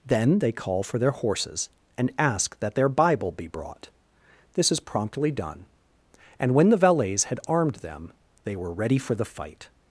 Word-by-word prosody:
Then 130 - +3
they 115 - +1
call 95 -3 -4
for 125 - -4
their 130 +4 +2
horses, - - -3 0.3
and 125 0 -1
ask 135 -11 +1
that 105 -1 -5
their 135 +1 +3
bible 155 +3 +2
be 85 - -12
brought. 80 - -13 0.6
This - - +3
is - - +1
promptly 125 +9 -3
done, 75 - -9 0.7
and 130 -1 +1
when 155 +7 +7
the 235 - +7
valets 135 - +4
had 125 - -6
armed 160 -4 +1
them, 80 +1 -14 0.3
they 105 -2 -6
were 90 -2 -8
ready 110 +7 +1
for 130 -2 -3
the 115 - -3
fight. - - -14
125 Hz, 180 wpm, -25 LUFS, 100-145 Hz, 0.7 s, when